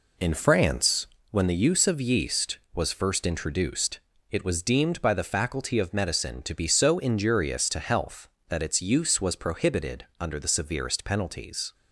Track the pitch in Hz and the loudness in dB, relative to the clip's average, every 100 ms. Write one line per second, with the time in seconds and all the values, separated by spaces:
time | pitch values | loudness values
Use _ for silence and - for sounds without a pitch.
0 | _ _ 87 78 - 165 98 60 - - | _ _ -2 2 4 6 4 2 0 0
1 | - _ _ 104 92 87 120 180 - 156 | -6 _ _ 0 2 4 2 4 2 2
2 | 123 123 65 - - - _ - 78 - | 0 0 0 -4 -4 -8 _ -2 -2 0
3 | 95 92 90 82 80 78 73 - - - | 0 0 -2 -2 -2 0 -2 -2 -4 -4
4 | _ _ _ 101 92 87 98 127 160 170 | _ _ _ -4 -2 -2 2 2 2 2
5 | 120 95 - 98 120 135 - 117 92 101 | 0 0 -2 -2 -2 -4 -2 -2 0 -2
6 | 92 - 65 62 - 82 82 - 143 180 | 0 -2 -4 -8 -8 -6 0 4 4 2
7 | 131 110 107 113 73 64 - 78 - 117 | 0 2 2 2 0 -2 -2 -2 0 -2
8 | - - - _ _ 82 78 - 92 139 | -2 -10 -20 _ _ -4 -2 -2 2 2
9 | 165 - 92 82 87 82 170 104 71 62 | 2 2 2 0 -4 0 0 0 -4 -8
10 | - _ 82 73 - - 73 78 64 - | -14 _ -6 -4 0 0 0 -4 -2 -4
11 | - 101 90 - 98 - - _ _ | 0 -2 -2 -8 -10 -8 -8 _ _